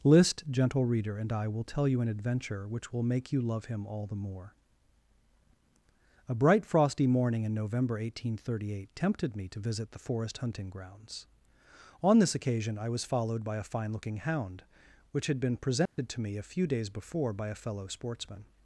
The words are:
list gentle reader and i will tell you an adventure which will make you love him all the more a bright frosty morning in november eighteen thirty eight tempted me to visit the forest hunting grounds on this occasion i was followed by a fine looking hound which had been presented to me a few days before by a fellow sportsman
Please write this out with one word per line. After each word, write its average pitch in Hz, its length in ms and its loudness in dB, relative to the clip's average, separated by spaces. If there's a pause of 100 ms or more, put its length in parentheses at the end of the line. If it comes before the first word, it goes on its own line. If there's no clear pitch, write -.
list 160 460 8
gentle 131 340 2
reader 110 320 0
and 110 160 -4
i 110 160 -2
will 110 160 -4
tell 143 240 -2
you 127 140 2
an 117 60 0
adventure 107 600 -4
which 117 240 -8
will 120 120 -2
make 123 280 -2
you 139 80 0
love 117 260 -2
him 104 200 -6
all 104 220 -8
the 104 80 -8
more 98 400 -8 (1700)
a 127 60 -4
bright 147 320 6
frosty 147 400 4
morning 123 380 4
in 107 100 0
november 110 460 0
eighteen 113 360 -4
thirty 110 260 -4
eight 104 340 -6
tempted 175 400 -2
me 98 140 -6
to - 100 -10
visit 107 320 -4
the - 80 -14
forest 113 400 -4
hunting 104 320 -6
grounds 98 560 -16 (760)
on 208 160 8
this 196 160 8
occasion 110 460 0
i 110 100 -4
was 120 160 -2
followed 113 380 0
by 107 140 -4
a 101 140 -8
fine 110 220 -4
looking 107 240 -6
hound 104 460 -4 (480)
which - 160 -4
had 139 120 0
been 120 180 0
presented 131 520 -2
to - 120 -6
me 101 140 -4
a 104 80 -8
few 185 220 -2
days 117 240 -2
before 117 420 -4
by 104 180 -6
a 107 120 -10
fellow 101 240 -6
sportsman 107 600 -10 (200)